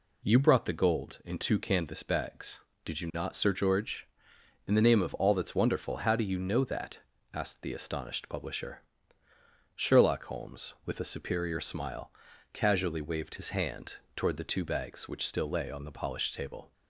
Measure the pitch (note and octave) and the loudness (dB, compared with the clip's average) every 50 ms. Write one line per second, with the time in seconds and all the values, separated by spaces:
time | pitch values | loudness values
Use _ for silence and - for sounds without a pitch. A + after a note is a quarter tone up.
0 | _ _ _ _ - - A2 C3 C#3 D#3 C#3 A#2+ - - E2 - F#2 F2+ E2 C#2+ | _ _ _ _ 2 4 6 6 8 8 6 6 4 -2 0 2 4 4 4 2
1 | C2+ - - - - E2 F2+ E2 - - A2+ G2 - - G2+ F2+ E2+ D2 D#2+ - | -2 -8 -14 -16 -8 -8 -4 -4 2 2 2 2 2 0 0 0 0 -2 -6 -10
2 | - - F2+ D#2 C2 - - - - - - - _ _ _ _ _ - D#2+ - | -2 0 0 0 0 -4 -10 -12 -12 -12 -12 -12 _ _ _ _ _ -6 -6 -4
3 | E2+ E2 - E2+ E2+ F#2 - - - G2+ F#2+ - G2+ F#2+ F#2+ G2 A2+ - - - | -4 -4 -2 -2 -4 -2 -2 2 2 2 2 2 2 2 2 2 0 -4 -10 -12
4 | - _ _ _ _ - - _ _ _ _ _ _ - G#2 G#2+ G#2+ A#2 A#2 G#2+ | -12 _ _ _ _ -20 -20 _ _ _ _ _ _ 0 2 4 6 6 6 6
5 | F2+ D#2 - - F#2+ G2 G#2 F#2+ E2+ - - F#2+ G#2+ B2 F#2+ - - - C2 C#2 | 4 0 0 2 2 4 4 2 0 0 2 2 2 2 2 0 -2 -4 -6 -2
6 | - A2 A2+ A#2 A2 G2 F#2 F2+ F#2 F#2 G2+ B2+ C3+ - - - - - - - | 0 0 2 2 0 -2 -2 -2 -2 0 0 0 0 0 -4 -6 -6 -8 -12 -18
7 | _ _ _ _ _ _ - - D#2 - - _ - D2+ B1+ - - - - D2 | _ _ _ _ _ _ -8 -6 -6 -6 -8 _ -8 -6 -6 -6 -6 -6 -6 -6
8 | B1+ A1 - - - _ - D2 C#2 C#2+ - - - C2+ - - _ _ _ _ | -6 -6 -8 -8 -6 _ -8 -8 -6 -6 -6 -6 -8 -8 -10 -14 _ _ _ _
9 | _ _ _ _ _ _ _ _ _ _ _ _ _ _ _ - - - C3+ B2+ | _ _ _ _ _ _ _ _ _ _ _ _ _ _ _ -6 2 6 8 8
10 | G#2+ E2+ D2 - - - - A#1+ A1 G#1 - - - - - _ _ - F2 - | 8 8 4 0 -4 -8 -8 -8 -8 -10 -10 -8 -10 -10 -10 _ _ -6 -4 -2
11 | F2+ - - E2+ - - F2+ F2 F2 E2+ E2 E2 - - - D#2 D2 C2 A#1+ A1+ | -2 -4 -4 -4 -4 -4 -2 -2 -2 -2 -2 -2 -2 -2 -4 -4 -4 -4 -6 -8
12 | A1+ - _ - - - - - _ _ - - - G#2 G2+ F#2 F#2 F2 D#2 D#2+ | -10 -12 _ -20 -20 -20 -20 -20 _ _ -4 2 2 4 4 4 2 0 -2 -2
13 | D2+ D#2+ D#2+ D#2 D#2 - - - F2+ - G2 G2 F2 C#2 A1+ G#1 G1+ - - - | -4 -4 -4 -4 -4 -6 -8 -6 -6 -2 0 0 -2 -2 -4 -8 -10 -12 -12 -12
14 | _ _ _ - - F2+ D#2+ - E2 - - F#2+ E2+ D2 D2+ C#2 B1+ B1 - - | _ _ _ -2 0 0 0 0 -2 -2 0 -2 0 -2 -2 -4 -4 -6 -8 -8
15 | - - C#2+ - - - - F2 D#2+ D2 E2 E2+ C#2+ - C#2 D2 C#2+ D2+ D2+ - | -8 -8 -4 -4 -4 -2 0 -2 -2 0 -2 -2 -2 -4 -6 -8 -8 -10 -8 -6
16 | - C#2 B1+ - - - - - - C2+ - G#1+ - - _ _ _ | -6 -4 -4 -4 -4 -4 -4 -6 -8 -8 -8 -12 -14 -18 _ _ _